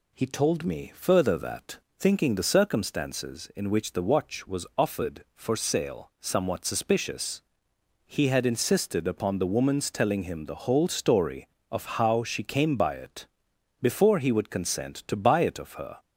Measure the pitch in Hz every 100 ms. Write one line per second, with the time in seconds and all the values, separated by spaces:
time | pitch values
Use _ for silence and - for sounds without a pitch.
0 | _ - 131 - 147 170 175 76 - -
1 | - 180 123 80 60 58 - - _ _
2 | 190 196 143 98 - 185 202 120 98 -
3 | 71 - 67 67 - - 101 107 - -
4 | 90 151 - - - 92 85 - 147 -
5 | 117 71 - _ - 110 - 107 71 60
6 | - _ - 104 92 87 - 98 - 98
7 | - - - - _ _ _ _ _ _
8 | _ - 139 131 123 117 - 190 - 87
9 | 87 90 101 98 92 107 135 143 - -
10 | 110 101 87 82 76 - - 135 175 -
11 | - 110 78 65 - _ _ 113 - -
12 | 113 117 117 - 107 - 156 123 80 67
13 | 65 - - _ _ _ _ _ 123 -
14 | 208 190 131 110 101 98 85 - 69 -
15 | - 107 110 156 117 - 71 - 73 -
16 | _